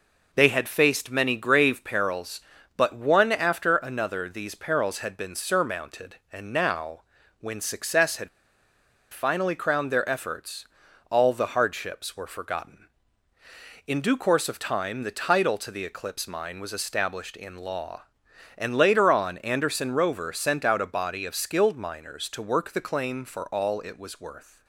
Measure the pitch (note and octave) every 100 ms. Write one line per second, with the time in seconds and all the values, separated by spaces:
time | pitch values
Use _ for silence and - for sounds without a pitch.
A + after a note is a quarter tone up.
0 | _ _ _ - C#3 B2+ A#2 - D3 C3+
1 | - C3 C3 A#2+ A#2+ C#3 C#3+ B2 - G#2+
2 | G2 F2+ F2 - _ - _ - B2 A#2+
3 | B2+ F3 A3 A3 E3 E3+ E3+ E3+ C3 B2
4 | G#2+ F#2+ F2+ G#2 G#2 - - D#3 G2+ -
5 | A2 F#2 F#2+ F2 - F#3 C#3+ F2+ D2+ -
6 | - - _ G2 G2+ C3+ F3 E2+ D#2+ E2
7 | _ _ _ _ A2 A2 - G#2+ - D#3+
8 | E3 - G#2+ _ _ _ _ _ _ _
9 | _ - B2+ F3+ F#3 E3 D#3+ D3 C#3 C3
10 | - C3 - D#2+ - - - _ _ _
11 | _ A#2 B2+ A#2+ G#2+ B2 A2+ - G2 F2
12 | - - F2+ - - E2+ - - _ _
13 | _ _ _ _ - - - - - C#3
14 | F3+ C4 - E3 - - - A2 F#2+ A#2+
15 | A2 - - F#3 E3+ G#2+ - G2+ F2+ -
16 | G2+ - - E2+ E2 F#2 G2+ G#2 - G#2+
17 | F#2+ F#2 - - F#2+ F2+ F#2 F#2 E2 F2
18 | - _ _ - - - A#2 B2 F3 A3
19 | G3 B2+ F#2 F2+ A2+ C3 D3 - C3 C3
20 | F3 A2 E2 - D3 D3 A#2+ A2 F#2 F#2+
21 | F2+ F#2+ F#2 - - D#3+ G#3+ D3 F2+ D#2
22 | D#2 D2 - - G#2 C3+ - - - D3
23 | B2+ B2+ B2+ - - G2+ G2+ G#2 F2+ A#1
24 | F#2+ - E2+ C#2 - _